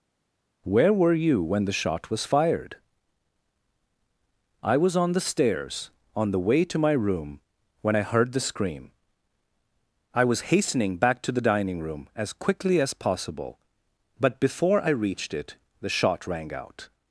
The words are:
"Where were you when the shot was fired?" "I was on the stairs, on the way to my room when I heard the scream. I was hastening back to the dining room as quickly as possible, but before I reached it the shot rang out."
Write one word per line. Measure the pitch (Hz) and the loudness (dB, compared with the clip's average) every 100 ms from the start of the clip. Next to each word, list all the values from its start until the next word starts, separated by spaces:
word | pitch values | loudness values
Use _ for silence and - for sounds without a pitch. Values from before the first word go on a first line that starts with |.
| _ _ _ _ _ _ | _ _ _ _ _ _
"Where | 92 101 170 | 0 4 4
were | 208 170 | 4 2
you | 165 160 117 | 4 2 2
when | 80 101 | 2 0
the | 98 | 0
shot | - - 80 - | -2 -2 -4 -4
was | 113 | -8
fired?" | - 139 165 101 - - _ _ _ _ _ _ _ _ _ _ _ _ _ _ _ _ _ _ | 0 2 2 0 -6 -18 _ _ _ _ _ _ _ _ _ _ _ _ _ _ _ _ _ _
"I | 98 131 | 0 2
was | 185 175 | 2 2
on | 175 | 0
the | 180 | 0
stairs, | - - 127 82 69 - - _ _ | -2 0 0 0 -6 -12 -14 _ _
on | 107 107 | -2 0
the | 95 | 0
way | 90 147 | 2 2
to | 180 165 | 2 0
my | 151 | 2
room | 147 101 90 73 71 _ _ _ _ | 2 0 -2 -4 -14 _ _ _ _
when | 107 | 0
I | 107 | 0
heard | 101 117 123 | 2 2 2
the | 127 | -2
scream. | - - 98 71 65 _ _ _ _ _ _ _ _ _ _ _ _ | -6 -4 -4 -4 -14 _ _ _ _ _ _ _ _ _ _ _ _
I | 120 123 | 0 2
was | 117 - | 2 2
hastening | 180 - 135 98 90 | 2 2 0 -2 2
back | 123 127 | 0 0
to | - | -2
the | 123 113 | 0 2
dining | 104 98 87 | 2 0 -4
room | 80 76 71 | -6 -8 -12
as | - 101 | -8 -8
quickly | - - 190 185 175 | -4 -2 -2 0 0
as | 135 | 0
possible, | - 107 92 - 76 65 - _ _ _ _ _ _ | -2 -2 -2 -4 -10 -12 -12 _ _ _ _ _ _
but | 131 117 | -2 2
before | 135 - 175 202 | -2 2 2 2
I | 165 | 2
reached | 135 104 90 - | 0 -2 -4 -6
it | 76 - - _ _ | -8 -8 -18 _ _
the | 98 | -6
shot | - 107 85 - | 0 0 0 -6
rang | 85 78 | -8 -6
out." | 69 60 - - _ _ | -10 -12 -18 -20 _ _